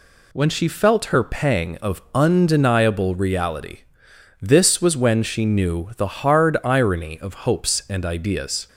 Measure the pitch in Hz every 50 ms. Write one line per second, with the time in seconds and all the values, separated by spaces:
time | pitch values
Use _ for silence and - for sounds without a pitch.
0 | _ _ _ _ _ _ _ 127 143 156 - - 175 160 - - - 208 233 214
1 | - - - 135 110 - - - 151 143 120 87 82 87 80 - - 104 92 -
2 | - _ - 127 147 165 175 180 180 160 160 147 139 127 117 113 113 110 104 98
3 | 95 92 92 90 98 95 92 90 87 85 78 73 - 50 - - _ _ _ _
4 | _ - - - - _ _ _ 98 101 131 170 185 - - - 175 175 160 131
5 | 123 120 110 113 110 - - - 110 107 104 101 95 87 82 85 82 98 113 -
6 | 104 95 - - - 139 147 156 165 160 147 - - 120 131 135 123 101 90 82
7 | 82 78 80 80 - 98 - - - 127 107 - - - - - - - 101 95
8 | 87 85 85 85 82 101 92 76 67 67 - - - _ _